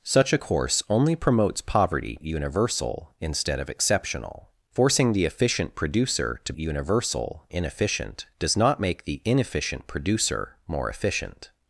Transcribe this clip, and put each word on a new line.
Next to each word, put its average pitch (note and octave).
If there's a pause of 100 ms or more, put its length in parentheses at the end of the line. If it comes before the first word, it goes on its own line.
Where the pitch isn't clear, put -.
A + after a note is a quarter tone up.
Such -
a D3+
course D2
only C#3+
promotes A2+
poverty C#2
universal D#2
instead D2+
of C#2
exceptional. - (220)
Forcing B2+
the F#2+
efficient G#2
producer D#2+
to -
universal D#2
inefficient F2 (120)
does -
not A#2+
make F2+
the D2
inefficient A2
producer D2 (120)
more C#2
efficient. - (200)